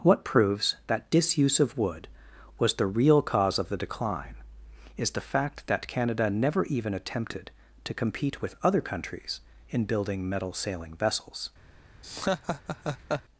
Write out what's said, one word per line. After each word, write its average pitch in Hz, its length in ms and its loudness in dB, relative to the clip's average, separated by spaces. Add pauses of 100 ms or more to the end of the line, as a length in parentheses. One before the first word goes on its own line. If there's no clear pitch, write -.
What 170 200 6
proves 104 540 2 (100)
that - 240 -2
disuse 151 480 4
of 135 180 2
wood 87 300 -2 (500)
was 113 160 2
the 107 140 2
real 135 340 6
cause 98 380 2
of 95 100 -4
the 101 80 -2
decline 92 580 -6 (640)
is 117 140 -2
the 101 100 -4
fact - 460 -4
that - 220 -2
Canada 117 420 0
never 135 360 0
even 110 280 -2
attempted - 580 -6 (320)
to - 100 -6
compete 123 480 -2
with - 220 -4
other 185 180 4
countries - 600 -8 (300)
in 117 140 0
building 98 440 -2
metal 95 240 -2
sailing 85 420 -6
vessels. - 540 -2 (1900)